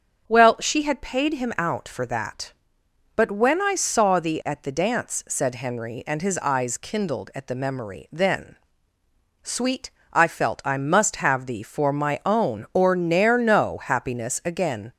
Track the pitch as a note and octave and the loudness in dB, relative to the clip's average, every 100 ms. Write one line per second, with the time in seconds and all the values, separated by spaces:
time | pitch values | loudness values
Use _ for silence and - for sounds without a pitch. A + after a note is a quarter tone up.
0 | _ _ _ A3+ A3+ - - D4+ D4 D4 | _ _ _ 8 8 6 -2 0 0 -4
1 | - B3+ D4+ D4 B3 - E3+ A#2 - - | -4 -2 -2 -2 -4 -2 -2 -4 -8 -8
2 | B2 A#2 G#2+ - - _ _ _ _ _ | -4 -4 -6 -10 -16 _ _ _ _ _
3 | _ - A3 G3+ A#3+ E4 G4+ F#4 - - | _ 0 0 2 2 2 0 0 0 2
4 | G3+ F3+ E3 D#3+ - D3 - C#3 G3 A#3 | 4 4 0 -4 -4 -6 -6 -2 -2 -2
5 | - - - - C3+ A#2+ B2+ A#2+ A2+ A#2 | -4 -10 -6 -2 -2 -2 -8 -6 -8 -10
6 | - D3+ G3 F3+ C#3+ C3+ B2 - - G#3+ | -8 -4 -4 -2 0 0 -2 -6 -6 -4
7 | F#3+ A#2 G2 C#3 - B2+ C3+ C3 G#2 F#2 | -2 -4 -6 -12 -8 -4 -4 -6 -10 -12
8 | B1 D#3 F#3+ A2 - - _ _ _ _ | -14 -2 0 0 -8 -20 _ _ _ _
9 | _ _ _ _ - - B3+ A#3+ - _ | _ _ _ _ -10 -2 -2 -2 -10 _
10 | _ - E3 - C3+ - C3 C3+ C#3 F#3 | _ 2 2 2 -2 -2 -2 -2 2 2
11 | G#3+ - D#3+ C3 C3 A2 G#2+ - C#3+ C#3+ | 2 0 0 0 -2 -10 -8 0 0 0
12 | D3 C#3+ F#3+ A3 F3+ G#2 A#2+ F#3 F#3 F3+ | -2 -2 0 0 0 -4 -4 2 2 2
13 | E3+ E3+ A3 A#3+ A#3 G3+ A2 E2+ - B2+ | 2 4 4 4 4 4 2 -4 -2 -2
14 | - A#2+ A#2 - F3 F3 F3 A2 G#2+ | -2 -6 -6 -4 -6 -2 -4 -4 -8